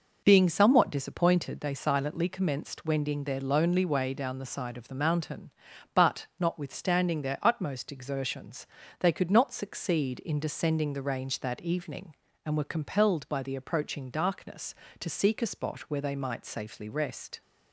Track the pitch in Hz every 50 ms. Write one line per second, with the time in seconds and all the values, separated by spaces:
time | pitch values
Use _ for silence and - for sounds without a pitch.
0 | _ _ _ _ _ 202 202 190 185 175 - - 202 226 277 254 - - - 139
1 | - - - - 175 180 180 175 - - 127 135 - 147 139 - - 151 139 139
2 | 135 147 - 160 170 180 - 185 190 165 139 143 - - - - - 156 156 151
3 | 147 147 147 147 139 143 135 135 135 131 139 151 165 175 180 180 190 170 147 135
4 | 131 131 135 135 139 131 131 131 131 - - - 127 123 113 123 - - 135 131
5 | 147 160 170 170 160 - 147 - - - _ _ - - - - - _ _ 185
6 | 175 156 - - - _ _ _ 180 170 - - 147 - - - - 185 175 180
7 | 180 175 165 151 135 135 139 - - 220 233 - 185 147 135 127 - - 139 131
8 | 123 135 139 139 131 - - 135 - 107 117 - - _ - - - - - _
9 | - 175 160 - 185 160 196 220 277 - - - 208 - - - - - 175 160
10 | 143 131 127 - - - 147 147 143 151 - - - 160 160 156 156 147 139 139
11 | 131 139 135 131 131 135 - - - 127 123 - - 170 175 185 170 - 143 -
12 | - 160 - _ _ _ _ _ _ 156 151 151 147 _ - 160 147 - - 202
13 | 214 214 185 151 - _ 151 139 131 139 135 131 - - - 156 147 - - 147
14 | 131 127 120 151 165 190 190 - - - - - - - - - - - - -
15 | - 160 - - - 208 220 - 247 - - _ - 107 95 - - _ 151 143
16 | 135 143 139 139 139 127 117 - - - - 117 107 110 - - 107 107 113 147
17 | 151 127 - - - - - - _ _ _ _ _ _